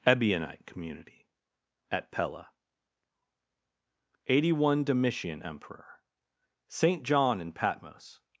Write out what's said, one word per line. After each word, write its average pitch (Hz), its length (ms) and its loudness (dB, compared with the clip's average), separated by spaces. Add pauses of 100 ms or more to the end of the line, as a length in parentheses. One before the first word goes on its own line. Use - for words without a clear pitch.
Ebionite 104 600 2
community 80 600 -14 (640)
at 92 200 -6
Pella. 85 380 -6 (1800)
Eighty 147 380 2
one 143 200 2
Domitian 123 600 -2
emperor. - 580 -14 (680)
Saint 165 360 0
John 127 360 2
in 85 120 -8
Patmos - 720 -8 (180)